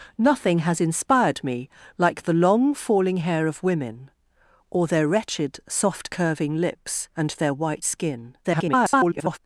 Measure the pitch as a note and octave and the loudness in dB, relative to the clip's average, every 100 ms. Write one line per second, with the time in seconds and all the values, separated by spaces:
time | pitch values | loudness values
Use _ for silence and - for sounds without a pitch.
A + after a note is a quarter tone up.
0 | - - B3 D4 G3 E3+ E3 E3 E3 E3 | -14 0 2 4 2 2 2 2 0 0
1 | - C4+ F#3+ C3+ C#3 B2 B2+ - - - | 2 2 2 0 -4 -6 -8 -18 -20 0
2 | F3 E3 - E3 F3+ A3 C#4 C#4+ - G3 | 0 0 0 4 4 4 2 0 0 2
3 | F#3 F#3 E3 D#3+ D#3+ D3+ F#3 E3+ B2 A2+ | 2 0 0 0 -2 -2 -2 -2 -4 -10
4 | C3+ _ _ _ _ _ _ F3 E3 E3 | -20 _ _ _ _ _ _ -2 2 2
5 | D3+ G#3 - - F3 - - - G3+ - | 2 0 -2 -6 -6 -6 -8 -2 -2 -2
6 | - - E3+ D#3 D3 D#3 E3+ - - - | -10 -2 -2 0 -2 0 -2 -4 -10 -8
7 | - - D3+ - D3+ C#3 D#3+ D3+ - - | -8 -4 -4 -2 -2 -2 -4 -4 -6 -4
8 | E3 A#2+ A#2 - - D#3 D3+ B3+ G#3+ C#4 | -6 -6 -12 -8 -2 0 2 2 4 2
9 | F4 E3+ F#3 - | 2 0 -6 -6